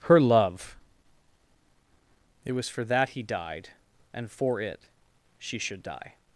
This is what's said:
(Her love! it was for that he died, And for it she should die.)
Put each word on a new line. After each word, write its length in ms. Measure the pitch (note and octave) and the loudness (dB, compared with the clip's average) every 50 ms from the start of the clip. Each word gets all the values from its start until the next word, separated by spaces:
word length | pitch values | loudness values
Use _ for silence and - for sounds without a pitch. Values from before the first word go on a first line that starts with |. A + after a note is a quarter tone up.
| - | 8
(Her 140 | - E3+ E3 | 8 8 8
love! 600 | C#3 A#2+ A#2 A2+ G#2 F#2 F2+ F2+ - - - - - _ _ _ _ _ _ _ _ _ _ _ _ _ _ _ _ _ _ _ _ _ _ _ _ _ _ _ _ _ _ _ _ | 8 6 6 6 4 4 -2 -10 -16 -18 -20 -20 -20 _ _ _ _ _ _ _ _ _ _ _ _ _ _ _ _ _ _ _ _ _ _ _ _ _ _ _ _ _ _ _ _
it 80 | - | -6
was 160 | B2+ B2+ A#2+ - | -6 -6 -6 -6
for 160 | - - A#2+ | -8 -8 -2
that 260 | A2 B2 B2+ C3+ - | 0 2 2 2 0
he 120 | - C3+ | -4 -12
died, 480 | A2+ G#2 A2+ F2+ E2 E2 D#2 D#2+ - - - _ _ _ _ _ _ _ | -8 -6 -6 -6 -6 -8 -12 -12 -14 -18 -20 _ _ _ _ _ _ _
And 180 | - A#2+ A#2+ G#2 | -12 -12 -12 -12
for 300 | - - C#3 C3 B2 G2+ | -6 -4 -2 -2 -2 -2
it 260 | G#2+ G2+ - - - _ _ _ _ _ _ _ _ _ _ _ | -4 -6 -8 -10 -16 _ _ _ _ _ _ _ _ _ _ _
she 200 | - - - A2 | -12 -10 -8 -8
should 240 | - - G2+ F#2+ | -8 -8 -10 -10
die.) 340 | - F#2 D2+ - - - - _ _ _ _ | -12 -12 -12 -12 -14 -18 -20 _ _ _ _